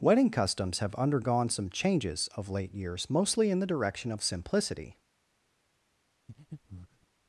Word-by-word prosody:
Wedding 240 +2 +6
customs 95 -2 0
have 105 -3 -4
undergone 125 -2 +1
some 105 -5 -2
changes 180 - 0
of 105 -3 -8
late 95 -1 -5
years, 90 -3 -6
mostly 200 - +3
in 185 - +2
the 195 - -1
direction 125 - -2
of 105 -1 -7
simplicity. 195 - -2
120 Hz, 125 wpm, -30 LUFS, -, -, Wedding